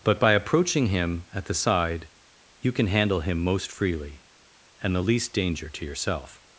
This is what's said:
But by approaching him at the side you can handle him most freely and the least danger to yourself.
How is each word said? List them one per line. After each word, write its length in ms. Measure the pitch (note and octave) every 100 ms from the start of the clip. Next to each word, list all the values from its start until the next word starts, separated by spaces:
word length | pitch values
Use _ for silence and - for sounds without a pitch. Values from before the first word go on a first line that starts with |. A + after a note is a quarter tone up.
But 160 | - G#2
by 140 | A2+
approaching 540 | G#2 - D#3+ F3 D#3 A#2
him 380 | F#2+ F2 F2 F2
at 120 | G2+
the 80 | -
side 560 | - - F#2 E2+ E2 - _ _ _ _ _
you 120 | B2+
can 160 | B2+ G#2+
handle 340 | G#2 G#2 F#2
him 180 | E2 E2+
most 320 | F2 F#2+ -
freely 540 | - G2 D#2+ C#2+ D2 - _ _ _ _ _
and 140 | G2
the 60 | F#2
least 320 | F#2 A#2 -
danger 360 | G#2 F#2 D#2+ D2
to 180 | - D2
yourself. 560 | C#2+ - D#2 C#2 - _